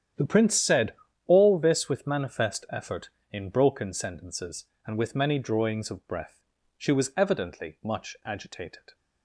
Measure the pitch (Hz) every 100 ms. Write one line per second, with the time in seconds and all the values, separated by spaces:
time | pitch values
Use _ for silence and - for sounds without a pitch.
0 | _ - 147 202 220 - - 151 110 -
1 | _ _ - 185 208 185 160 160 - 143
2 | - 143 135 - 110 - - 113 - 92
3 | - _ _ 104 98 123 139 135 101 92
4 | 101 85 90 - 87 - _ _ - 110
5 | 117 135 143 143 117 110 113 110 107 95
6 | _ 85 - _ _ _ _ _ - 139
7 | 131 - 196 185 87 - 82 - 104 101
8 | - - - 104 - - 90 - - _
9 | _ _